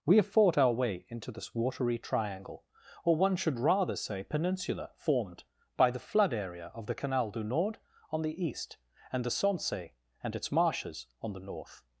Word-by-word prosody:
We 175 +6 +8
have 210 - +6
fought 200 -7 +5
our 130 -4 +6
way 115 -7 -1
into 115 +1 -7
this 115 0 -9
watery 120 0 0
triangle 100 -4 -4 0.4
or, 170 -1 +5
one 190 +3 +4
should 160 -8 0
rather 180 +8 +3
say, 95 -2 -4
peninsula 180 - -2
formed 120 - -1 0.3
by 125 -1 +7
the 125 - -5
flood 210 - +3
area 90 -5 -5
of 115 -2 -9
the - - -1
Canal 130 -5 0
du 115 0 -4
Nord 165 - 0 0.3
on 155 0 0
the 155 +3 -2
east 155 -8 -4 0.3
and 130 -1 -1
the 125 - -1
Sensee 200 - 0 0.3
and - - -3
its - - -4
marshes - - +1
on 105 - -4
the 95 - -9
north. 95 +1 -10
130 Hz, 185 wpm, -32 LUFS, 110-170 Hz, 0.4 s, We